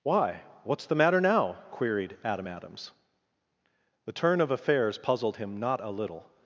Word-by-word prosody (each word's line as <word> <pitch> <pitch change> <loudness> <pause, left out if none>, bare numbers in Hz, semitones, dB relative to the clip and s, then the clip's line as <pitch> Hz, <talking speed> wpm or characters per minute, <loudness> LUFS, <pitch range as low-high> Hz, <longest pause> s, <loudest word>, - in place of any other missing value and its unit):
"Why, - - +1 0.2
what's - - -3
the 160 - 0
matter 170 +4 +6
now?" 205 +4 +3
queried 105 -6 -3
Adam 95 -2 -3
Adams. 90 -1 -12 1.1
The - - -8
turn 170 +1 +2
of 155 -4 +2
affairs 130 -5 +1
puzzled 120 -4 -1
him 100 -2 -8
not 125 +3 -1
a 110 - -8
little. 100 -5 -7
120 Hz, 160 wpm, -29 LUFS, 100-155 Hz, 1.1 s, matter